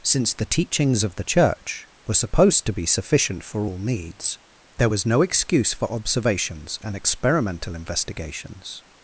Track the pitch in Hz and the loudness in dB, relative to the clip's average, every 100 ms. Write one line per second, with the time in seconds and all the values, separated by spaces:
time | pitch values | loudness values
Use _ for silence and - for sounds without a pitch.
0 | - 139 117 - - - - - 143 120 | 0 0 0 -2 -2 0 0 2 2 2
1 | 104 - - 170 143 - - - - _ | 0 -4 0 4 4 2 -8 -12 -14 _
2 | - 107 110 - 196 - - 92 85 - | -4 -2 2 6 6 4 0 -2 -2 -2
3 | - 147 - 95 - 107 104 92 107 113 | 2 2 2 -4 -6 -4 -2 -2 -4 -4
4 | 82 - - - _ - _ - 120 107 | -6 -10 -10 -12 _ -20 _ 0 2 2
5 | 113 120 185 - - 156 107 - 120 117 | 2 4 4 2 2 2 2 -2 -4 -2
6 | - 127 113 95 - 80 76 - 107 98 | -2 0 2 0 -2 -8 -12 -10 -8 -4
7 | - - 127 160 104 85 - 85 82 85 | -2 0 2 2 0 -4 -6 -8 -4 -4
8 | - 85 80 - - 95 - - - - | -4 -8 -8 -10 -14 -16 -14 -16 -18 -20